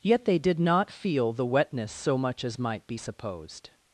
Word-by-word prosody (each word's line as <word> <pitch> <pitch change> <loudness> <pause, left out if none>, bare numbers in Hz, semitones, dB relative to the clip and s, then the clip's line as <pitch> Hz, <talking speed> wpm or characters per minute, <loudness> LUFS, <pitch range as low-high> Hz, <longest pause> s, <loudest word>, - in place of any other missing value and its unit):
Yet 235 +4 +4
they 185 -5 +4
did 180 -1 +2
not 175 +4 +4
feel 135 - 0
the 125 +3 -2
wetness 125 -4 +1
so 140 -4 0
much 130 0 -2
as 120 -2 -5
might 115 -4 -4
be 115 - -7
supposed. 100 -7 -10
130 Hz, 200 wpm, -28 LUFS, 115-170 Hz, -, Yet